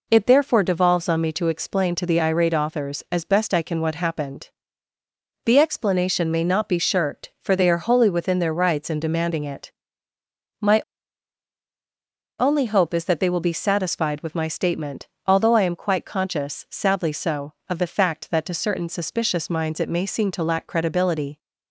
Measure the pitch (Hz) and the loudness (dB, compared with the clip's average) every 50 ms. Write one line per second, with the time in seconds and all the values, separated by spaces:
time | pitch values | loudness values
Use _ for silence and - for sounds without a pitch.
0 | _ _ 220 226 208 - 254 277 269 - 254 214 185 175 175 160 185 175 180 175 | _ _ 2 4 6 6 4 4 6 4 2 2 2 2 2 2 4 4 4 2
1 | 170 - 165 160 165 160 156 - 175 165 156 - - - - 196 190 180 175 - | 2 0 0 0 0 -2 -2 0 -2 -2 -2 -2 -6 -4 -2 0 0 0 -2 -2
2 | 175 165 165 165 160 160 160 165 170 165 160 156 151 151 _ 151 143 139 143 - | -2 0 2 2 2 2 2 2 2 2 2 0 -2 -2 _ -4 -6 -4 -8 -10
3 | - _ - 175 - _ 196 208 220 - - 170 165 - 170 165 160 160 156 156 | -6 _ -4 -4 0 _ 0 0 2 0 -2 -2 0 -2 -2 -2 0 -2 -2 -2
4 | 175 165 - - 147 139 139 147 - _ _ _ _ _ _ _ _ _ _ _ | -4 -4 -4 -4 -6 -6 -6 -12 -16 _ _ _ _ _ _ _ _ _ _ _
5 | _ _ _ _ _ _ _ _ _ 233 240 277 311 311 - - - 208 185 180 | _ _ _ _ _ _ _ _ _ 4 4 4 4 2 0 -4 -2 0 2 2
6 | 180 190 - - 165 165 160 165 165 175 185 208 214 - 180 170 - - - 185 | 0 0 -2 -2 -2 0 0 0 0 2 0 0 0 -2 -2 -2 -2 0 0 0
7 | 160 143 - _ - - _ _ _ - 190 180 185 175 170 170 165 - 240 247 | 0 -2 -4 _ -20 -20 _ _ _ 0 2 2 4 2 2 0 2 2 4 4
8 | 240 208 170 170 - - 180 180 175 165 156 170 180 180 160 147 - - 156 151 | 4 4 2 0 0 0 0 0 0 0 0 0 0 0 0 -2 -2 -4 -4 -2
9 | 156 160 160 165 170 170 165 151 147 143 139 135 - - _ _ _ _ _ _ | -2 -2 0 0 0 -2 -2 -4 -4 -6 -8 -10 -14 -20 _ _ _ _ _ _
10 | _ _ _ _ _ _ _ _ _ _ _ _ - 202 214 220 - _ _ _ | _ _ _ _ _ _ _ _ _ _ _ _ 2 2 2 2 0 _ _ _
11 | _ _ _ _ _ _ _ _ _ _ _ _ _ _ _ _ _ _ _ _ | _ _ _ _ _ _ _ _ _ _ _ _ _ _ _ _ _ _ _ _
12 | _ _ _ _ _ _ _ - 254 277 302 302 262 214 208 202 175 - - 170 | _ _ _ _ _ _ _ -2 0 2 2 2 0 2 2 2 2 2 0 -4
13 | - - 175 156 185 180 180 175 165 175 165 - - 202 196 208 196 170 - _ | 0 0 0 2 2 0 0 0 0 -2 -2 0 -2 0 0 0 0 -4 -2 _
14 | 165 151 151 147 - 156 - 170 160 160 - - - 175 170 - 156 143 139 - | -2 -2 -2 -4 -6 -6 -4 -2 -4 -4 -4 -2 0 0 0 -2 -4 -8 -8 -10
15 | - _ _ _ _ - 190 196 202 226 233 220 196 180 175 - - - 190 185 | -14 _ _ _ _ 2 2 4 4 4 4 4 2 0 -2 -4 -2 -2 -2 -2
16 | - - - 196 190 185 - 156 143 151 - - - _ - - - 196 196 185 | -2 -6 -4 -4 -4 -2 -2 -4 -4 -4 -8 -12 -14 _ -12 -2 0 0 0 2
17 | - 156 147 - - 175 151 147 143 139 _ _ _ - 180 165 180 - - - | 0 -4 -4 -2 -4 -2 -2 -2 -6 -10 _ _ _ -6 -2 -2 -2 -2 0 0
18 | 190 175 156 _ - - - 160 - - 170 - - 214 202 - 170 170 - - | 0 0 0 _ -6 -2 -2 -2 -2 -2 -8 -4 -4 -4 -2 -4 -4 -6 -6 -8
19 | 165 - _ 233 233 - - 170 - - 170 160 160 160 156 - 165 - 165 175 | -8 -4 _ -4 -2 -2 -2 -4 -2 -2 -4 -2 -2 -4 -2 -4 -4 -2 -2 -4
20 | 185 196 - - 214 196 - - 165 165 160 165 _ - - 170 165 165 156 180 | -2 -2 -2 -2 -2 -2 -2 -2 -2 -2 -2 -4 _ -4 -4 -2 -2 0 0 0
21 | 185 180 165 151 143 139 147 _ _ _ _ _ _ _ | 0 0 0 -2 -4 -6 -8 _ _ _ _ _ _ _